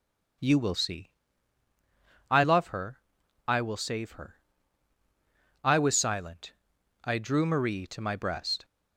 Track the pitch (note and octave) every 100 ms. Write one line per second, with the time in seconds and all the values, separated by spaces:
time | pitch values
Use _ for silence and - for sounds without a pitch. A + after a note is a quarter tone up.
0 | _ _ _ _ B2+ C#3+ A2+ F2 - F2
1 | - _ _ _ _ _ _ _ _ _
2 | _ _ _ C3+ C#3+ E3+ - G2 G2 C3
3 | _ _ _ _ - A#2+ A#2 G#2 - A2
4 | A2+ - - _ _ _ _ _ _ _
5 | _ _ _ _ _ _ C3+ D#3 C#3+ -
6 | A#2 G2+ E2+ E2+ - _ _ _ _ _
7 | A#2+ A#2 A2 C#3+ D#3+ D#3 A#2+ G2 F#2 -
8 | G#2+ G#2 G2 D#2+ - - - _ _